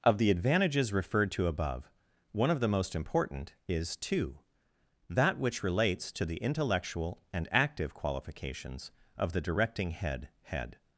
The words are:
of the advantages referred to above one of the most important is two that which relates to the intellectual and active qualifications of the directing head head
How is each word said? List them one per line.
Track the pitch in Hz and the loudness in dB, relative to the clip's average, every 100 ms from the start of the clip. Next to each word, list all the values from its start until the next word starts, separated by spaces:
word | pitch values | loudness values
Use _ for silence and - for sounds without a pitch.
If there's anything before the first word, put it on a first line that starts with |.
of | 120 104 | 4 6
the | 107 | 6
advantages | 90 113 175 190 143 120 | 6 4 4 4 2 2
referred | 101 - 107 104 | 0 2 2 2
to | - | 2
above | 87 73 76 65 - _ _ _ _ | 0 2 -2 -4 -10 _ _ _ _
one | 104 135 | 0 2
of | 151 | 2
the | 113 | 2
most | 101 95 | 2 0
important | 82 76 165 - 69 71 _ - | -4 -2 -2 -2 -6 -8 _ -4
is | 82 82 | -2 -2
two | - - 190 80 69 _ _ _ _ _ _ - | -6 -4 -2 -2 -8 _ _ _ _ _ _ -4
that | 87 156 139 | 0 0 2
which | 127 - | -2 0
relates | 95 92 113 92 - | 0 2 2 0 -6
to | - | -4
the | 82 85 | -4 -2
intellectual | 120 151 139 92 - 85 82 - _ | -2 0 0 0 0 -4 -4 -6 _
and | 87 82 | -6 0
active | 117 151 - 73 | 2 0 -2 -6
qualifications | - 76 67 - - 69 67 65 65 - _ _ - | -4 -4 -4 -6 -10 -8 -8 -10 -10 -12 _ _ -4
of | 92 | -2
the | 85 | -2
directing | 78 82 110 - 90 | 0 0 0 -2 -6
head | 80 87 65 69 _ | -4 -4 -4 -8 _
head | - 67 60 - _ | -8 -6 -6 -12 _